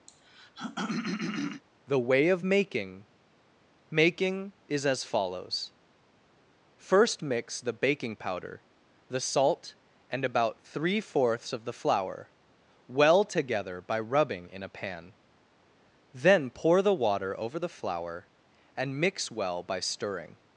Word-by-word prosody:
The 140 -2 +2
way 130 +6 +5
of 190 -1 +2
making 105 - 0 0.8
making 185 +5 +3 0.2
is 145 -1 -1
as 130 -2 +2
follows: 90 -1 -3 1.0
First 210 +4 +4
mix 125 -7 -3
the - - -3
baking 125 -1 0
powder, - - -8 0.5
the - - -3
salt, - - +1 0.3
and 130 +1 -3
about 115 -3 0
three 175 +8 -1
fourths 125 - 0
of 120 -3 -6
the 120 - -6
flour - - -2 0.6
well 150 +10 +7
together 100 - -3
by 110 +5 -3
rubbing 110 -6 0
in 95 +1 -13
a 95 - -8
pan; - - -10 1.0
then 155 -1 +5
pour 170 +9 +4
the 205 -1 +5
water 100 - 0
over 115 +10 -5
the 175 0 -4
flour, 85 - -7 0.5
and 135 +2 -3
mix 190 +3 +1
well 90 -6 -4
by - - -4
stirring. - - -4
135 Hz, 120 wpm, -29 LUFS, 110-175 Hz, 1.0 s, well